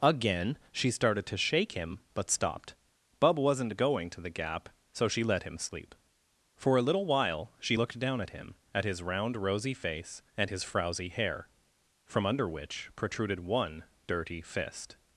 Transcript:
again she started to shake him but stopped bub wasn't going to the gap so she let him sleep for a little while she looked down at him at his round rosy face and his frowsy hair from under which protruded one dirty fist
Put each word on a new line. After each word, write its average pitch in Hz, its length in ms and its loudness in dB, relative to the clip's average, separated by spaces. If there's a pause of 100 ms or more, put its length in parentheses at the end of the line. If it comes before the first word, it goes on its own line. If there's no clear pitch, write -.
again 117 540 4 (140)
she - 180 2
started 107 380 2
to 104 100 -4
shake 175 360 2
him 87 260 -6 (160)
but - 160 -2
stopped - 420 -2 (460)
bub 160 180 6
wasn't 131 400 2
going 120 320 2
to - 120 -12
the 85 100 -6
gap 80 380 -4 (220)
so - 160 2
she 117 160 0
let 110 200 4
him 80 160 -10
sleep - 340 -8 (640)
for 131 200 4
a 127 60 6
little 175 240 2
while 120 540 2
she - 180 2
looked 117 240 2
down 127 220 0
at 92 80 -4
him - 260 -12 (180)
at 98 120 2
his 90 180 -2
round 101 320 -2
rosy 104 380 0
face 82 480 -6 (160)
and 101 140 0
his 95 120 -4
frowsy 90 460 -2
hair 90 400 -2 (580)
from 104 200 0
under 117 220 0
which 76 480 -8
protruded 101 440 -2
one 87 440 -2 (220)
dirty 85 360 -2
fist - 560 -6 (180)